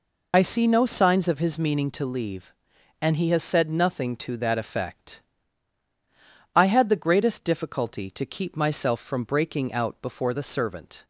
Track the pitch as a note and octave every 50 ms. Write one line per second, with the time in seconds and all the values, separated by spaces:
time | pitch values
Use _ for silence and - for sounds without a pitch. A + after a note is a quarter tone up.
0 | _ _ _ _ _ _ - F#3 F#3 - - A#3 A#3 A#3 A3+ A#3 B3+ A#3+ - -
1 | G3+ F3+ F3+ F#3+ E3+ F3 D#3 C3 E3 E3 D3+ D3+ E3 D3+ D3 C#3+ C#3+ C#3+ - -
2 | C#3+ C3 B2+ B2+ A#2 G#2 F#2+ F#2 - - _ _ _ _ _ _ _ _ _ _
3 | - D#3+ D#3+ D3 F3 E3 F3 E3 - - - E3+ E3 D#3 D#3 E3 F3 F3+ - -
4 | C3 B2 A#2+ - - - B2 A2+ A#2 A2+ A2+ A2+ G#2+ - - A2+ F#2 E2 - _
5 | _ - - - _ _ _ _ _ _ _ _ _ _ _ _ _ _ _ _
6 | _ _ _ _ _ _ _ _ _ _ _ D#3+ F#3 F#3+ G#3 B3+ B3+ G3+ G#3+ E3+
7 | - E3 F3 G3 G#3 A#3 A3 - _ - E3 - E3 - - C3+ A#2+ A2+ - -
8 | F#2+ F#2+ _ - C#3 - - - F#3+ E3+ - D#3 D3+ D3+ D3 - - C3 A#2+ -
9 | - - C#3 B2+ A#2 - C#3+ C#3+ D#3+ D#3+ - D3+ C3 B2 - A#2+ A#2+ A2 - _
10 | - B2+ - - C3 B2 B2 C#3 C#3 - - C#3+ A#2+ G#2+ F2 E2+ D#2 _ - -
11 | _